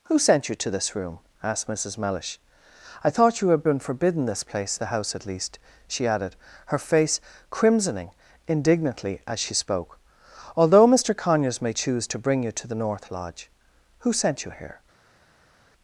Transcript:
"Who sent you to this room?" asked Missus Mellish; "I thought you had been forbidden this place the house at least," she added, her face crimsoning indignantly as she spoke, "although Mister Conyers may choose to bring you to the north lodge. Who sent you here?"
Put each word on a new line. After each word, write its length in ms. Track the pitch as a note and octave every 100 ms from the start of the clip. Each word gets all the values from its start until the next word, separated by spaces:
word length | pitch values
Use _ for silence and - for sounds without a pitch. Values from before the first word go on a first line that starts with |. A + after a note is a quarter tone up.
"Who 120 | _ D#4
sent 320 | - D#3 -
you 60 |
to 160 | A2 -
this 260 | F#2+ - G#2
room?" 240 | F2+ E2+ _ _
asked 240 | G#2+ G#2+ -
Missus 300 | G#2+ G2+ G#2
Mellish; 420 | G2+ F#2 - - _ _ _ - - -
"I 60 | D#3
thought 320 | - A#3 A3+
you 80 | F#3+
had 160 | D#3+
been 160 | D#3 C#3
forbidden 460 | - B2 F3+ E3 A#2+
this 180 | G2
place 340 | - G#2 G2 -
the 160 | G#2
house 220 | A2 G#2 F#2+
at 100 | G2+
least," 320 | F#2 - - _ - _
she 180 | - A#2+
added, 300 | G#2+ F#2 - - - -
her 100 | C#3+
face 420 | - D#3+ D#3 - - - _
crimsoning 640 | - A3 A3+ F#3 G2+ F2 _ _ _ -
indignantly 760 | D#3 C#3+ E3+ D#3 A2+ G2 F#2+ -
as 140 | A2+
she 160 | - G2+
spoke, 440 | - F#2+ E2+ - _ _ - - - -
"although 300 | E3 G3 A#3
Mister 300 | B3+ - G3+
Conyers 460 | F3+ D#3 C3+ A#2
may 120 | A#2+
choose 360 | A2+ - B2 -
to 120 | A2
bring 240 | C3 C3+
you 80 | A#2
to 160 | - A#2+
the 80 |
north 340 | A2+ A2 G2+ -
lodge. 400 | F#2 F2 - - _ _ _ _ _
Who 120 | B3
sent 320 | A3 F#3 C#3
you 80 | G2
here?" 300 | - D2 - _ _ _ _ _ _ _ _ _ _